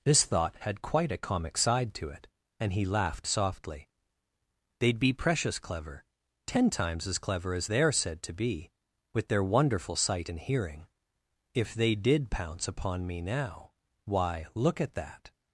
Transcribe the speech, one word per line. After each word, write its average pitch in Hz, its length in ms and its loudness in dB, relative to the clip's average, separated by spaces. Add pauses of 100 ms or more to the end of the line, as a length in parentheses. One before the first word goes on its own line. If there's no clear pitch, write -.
This 143 220 6
thought 82 360 0
had 104 200 -6
quite 156 300 0
a 87 60 -4
comic 85 400 -4
side 120 380 2
to 78 140 -8
it, - 180 -14 (320)
and 104 140 0
he 98 240 0
laughed 92 300 0
softly. 92 600 -2 (920)
"They'd 120 180 4
be 127 160 2
precious - 460 0
clever 78 460 -10 (420)
ten 247 240 4
times 85 340 -2
as 95 140 -2
clever 92 340 -2
as 90 140 -2
they're 127 260 2
said 82 320 -2
to - 100 -10
be, 95 380 -4 (420)
with 110 140 -2
their 101 160 4
wonderful 101 540 2
sight 90 340 0
and 85 100 -8
hearing 82 480 -4 (680)
if 113 180 0
they 113 220 2
did 123 340 4
pounce 85 400 -4
upon 90 380 -2
me 87 160 -4
now. 104 480 -6 (320)
Why, 87 440 0 (100)
look 147 240 2
at - 140 -2
that." - 360 -8 (220)